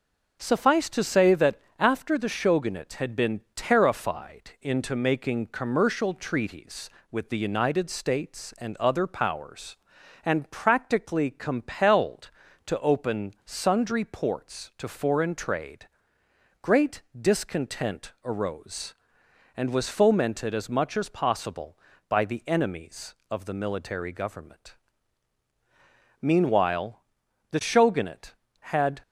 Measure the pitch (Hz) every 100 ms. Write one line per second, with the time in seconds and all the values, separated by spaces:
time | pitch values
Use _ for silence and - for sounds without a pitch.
0 | _ _ _ _ - 240 262 320 - -
1 | 190 190 185 180 147 - _ - 220 262
2 | - 302 220 - 196 165 117 92 - -
3 | 127 113 117 107 _ - - 240 160 -
4 | - 82 69 - - - 143 131 - 127
5 | 127 131 - 117 110 - 120 135 220 -
6 | 202 180 - 151 107 87 - - - _
7 | _ 113 107 110 104 107 123 156 170 -
8 | - 135 - - - - 117 107 123 139
9 | 185 - 107 78 71 76 - - _ _
10 | - - 165 160 135 - - 254 - 226
11 | - 165 143 - - 123 - - 202 208
12 | 87 57 - _ _ _ - 165 147 143
13 | 127 110 98 - - - 185 202 220 226
14 | 214 - 131 80 _ - - - 127 -
15 | 143 143 165 170 - 90 71 78 - _
16 | _ _ _ _ _ _ - 247 294 -
17 | _ 120 131 208 - 165 127 - 120 87
18 | - _ 127 104 98 78 - - - _
19 | _ _ _ _ _ - 127 127 123 -
20 | 208 208 117 110 113 110 - 123 151 214
21 | 208 - 135 113 - 85 78 _ _ _
22 | _ 107 104 113 - 165 120 85 80 -
23 | - _ _ 107 95 98 104 98 - 95
24 | 90 90 98 - 76 73 - _ _ _
25 | _ _ _ _ _ _ _ _ _ _
26 | _ _ 139 170 156 107 90 87 104 -
27 | _ _ _ _ _ 156 - 233 233 151
28 | 92 - - _ _ _ - 156 143 139
29 | _